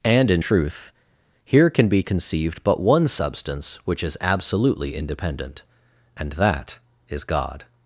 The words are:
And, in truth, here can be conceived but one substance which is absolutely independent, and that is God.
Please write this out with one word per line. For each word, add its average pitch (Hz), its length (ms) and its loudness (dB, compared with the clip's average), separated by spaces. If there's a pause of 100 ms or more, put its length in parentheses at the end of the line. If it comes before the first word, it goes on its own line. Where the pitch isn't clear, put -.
And, 120 280 4
in 85 100 4
truth, 82 540 -2 (520)
here 156 260 4
can 117 180 2
be 98 140 4
conceived 82 600 -2
but - 180 2
one 143 260 4
substance 73 800 -4
which 87 180 -2
is 80 180 -6
absolutely 92 760 0
independent, 73 680 -6 (540)
and - 160 -6
that 82 460 -2 (300)
is 76 140 -6
God. 69 440 -4 (180)